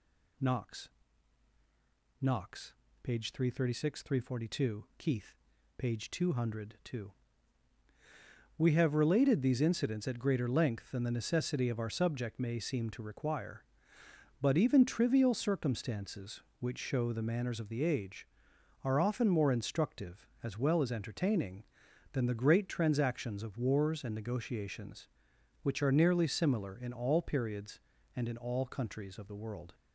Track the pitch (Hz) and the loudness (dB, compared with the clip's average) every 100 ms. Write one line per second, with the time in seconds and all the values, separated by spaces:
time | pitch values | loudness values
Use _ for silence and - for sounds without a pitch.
0 | _ _ _ _ 131 123 - - - _ | _ _ _ _ -2 -2 -4 -16 -18 _
1 | _ _ _ _ _ _ _ _ _ _ | _ _ _ _ _ _ _ _ _ _
2 | _ _ 135 117 87 - - _ _ _ | _ _ -2 -2 -4 -16 -18 _ _ _
3 | - 117 113 - 127 - 127 120 151 - | -6 -4 -4 -2 -4 0 -2 -2 -4 -6
4 | - 131 - 123 113 - 131 104 - _ | -2 -2 -2 -6 -6 -2 -2 -2 -10 _
5 | - 110 - _ _ _ _ - 127 113 | -2 -2 -6 _ _ _ _ -6 -4 -4
6 | - - 180 127 117 110 104 - - 120 | -6 -2 0 0 -2 -4 -10 -14 -10 -10
7 | 98 _ _ _ _ _ _ _ _ _ | -10 _ _ _ _ _ _ _ _ _
8 | - - - - _ - 165 156 165 151 | -20 -20 -20 -20 _ 2 4 4 4 4
9 | 151 202 285 185 131 117 156 180 117 107 | 4 6 4 4 4 4 2 2 -2 -2
10 | 131 123 135 127 123 135 156 113 - 123 | -6 -2 0 2 2 2 2 0 -6 -4
11 | 120 120 - 165 - 135 123 113 113 - | -2 -2 0 0 0 0 0 0 -4 0
12 | 180 139 117 - 123 117 - 127 113 - | 0 0 -6 -4 -4 -4 -4 -4 -4 -6
13 | 107 104 151 147 95 95 _ _ _ - | -10 -6 -4 -4 -6 -14 _ _ _ -20
14 | - - - _ 139 135 240 277 254 - | -20 -20 -20 _ 2 4 6 6 6 4
15 | 240 262 254 226 - 196 156 117 - 104 | 4 6 4 2 -2 0 0 -2 -4 -4
16 | 98 101 98 - _ _ 123 123 - 131 | -6 -10 -12 -16 _ _ -6 -6 -2 0
17 | 120 113 110 117 123 113 104 113 165 139 | 0 0 -2 -2 -2 -4 -6 -2 0 0
18 | 98 - - _ _ _ _ _ 135 135 | -2 -12 -20 _ _ _ _ _ 0 2
19 | 190 - 226 170 147 123 - - 151 - | 2 2 4 6 4 4 0 0 0 -2
20 | 92 90 - _ 117 101 139 170 123 113 | -10 -12 -20 _ -8 -2 2 2 2 -2
21 | 101 - 190 214 101 95 - _ - - | -6 -2 0 0 -2 -6 -16 _ -20 -20
22 | - 135 123 117 131 180 196 - 160 143 | -6 -2 0 2 4 4 2 0 2 4
23 | 135 - 123 101 107 101 127 139 151 160 | 0 -2 -6 -6 -6 -2 0 2 2 -2
24 | 123 107 107 120 - 113 101 - 98 95 | -6 -6 -4 -6 -4 -6 -6 -8 -12 -14
25 | - _ _ _ _ _ 143 - 143 139 | -20 _ _ _ _ _ -4 0 4 6
26 | 170 175 165 - 160 117 98 104 123 117 | 6 4 2 2 2 2 -2 -6 -8 -4
27 | 123 160 - 139 113 104 104 - _ _ | 0 0 2 -2 -2 -6 -8 -18 _ _
28 | _ - 120 113 120 123 127 - 117 - | _ -4 -4 -4 -4 -4 -4 -4 -6 -6
29 | 98 92 98 101 110 95 85 _ _ | -10 -12 -10 -8 -6 -8 -10 _ _